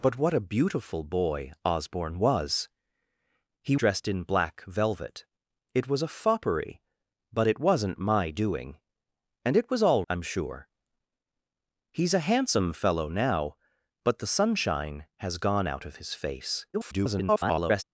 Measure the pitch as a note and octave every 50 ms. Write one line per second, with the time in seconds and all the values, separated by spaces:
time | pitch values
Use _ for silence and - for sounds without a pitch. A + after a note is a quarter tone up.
0 | - C3 A#2+ B2+ C#3+ F3 E3 B2+ G2+ F2 G#2 A2+ D#3 G3 - C3+ - - - E2
1 | D#2 D#2 F2 F2+ F2+ E2 D2+ C#2+ C#2 C2 - _ _ F2+ E2+ D#2+ D2+ - - F2+
2 | E2+ D#2+ E2 F2 G2+ C3 C3+ F2+ D2 C#2+ - - - - _ _ _ _ _ _
3 | _ _ _ _ _ _ _ _ _ _ _ _ _ - C#3 C#3 A#2 G#2 F#2+ -
4 | - G#2+ G2 F#2+ E2+ - F#2+ F#2 E2+ D#2+ _ - - G2 F2+ G#2+ G#2+ A2 G#2 -
5 | - - _ - - _ _ _ _ _ _ _ _ _ _ B2+ B2 B2+ C#3 C3+
6 | D#3+ D#3 - - - A3 A3+ A3 - G#2+ E2+ D#2 - - - - _ _ _ _
7 | _ _ _ _ _ _ - A2+ A2 A2 G#2+ - C#3 F#3 F#3+ B2+ G#2 F#2+ - -
8 | F#2+ G2+ G#2+ G#2 F2+ E2 D2+ G#2+ G#2+ G#2 E2+ C2 B1 C2+ C#2+ _ _ _ _ _
9 | _ _ _ _ _ _ _ _ _ A#2+ C#3+ G#3+ B3 _ C4 A#3 A3 F3+ C#3+ G#2+
10 | F2 _ F2+ F2 D#2+ - - G2 D#2 C2 C2 C2+ - _ _ _ _ _ _ _
11 | _ _ _ _ _ _ _ _ _ _ _ _ _ _ _ _ _ _ _ -
12 | F3 F3 F#3 F3+ D3 E3 A3+ C4 C4+ - - G#2 F#2 E2+ E2 - - G2 E2+ E2
13 | D#2 D2+ E2 G2 A#2+ C3 G2+ D#2 D2+ D2 - _ _ _ _ _ _ _ _ _
14 | _ A#2+ A#2 - - G#2 - - G3+ A3+ A3+ - - G#2 D#2+ C#2+ D2+ D2+ D2 D2
15 | D2+ _ _ _ - F#2 E2+ E2 - G2+ G2+ G2+ F#2+ E2 C#2 C#2 - D2+ D2+ -
16 | F2+ - - - - D2 C2+ C2 - - - - - _ - G#3+ - - - F#2+
17 | G2 - G2+ F#2 G2 - G#3+ - - E2+ E2 D#2+ E2+ E2+ G#2+ G2 - _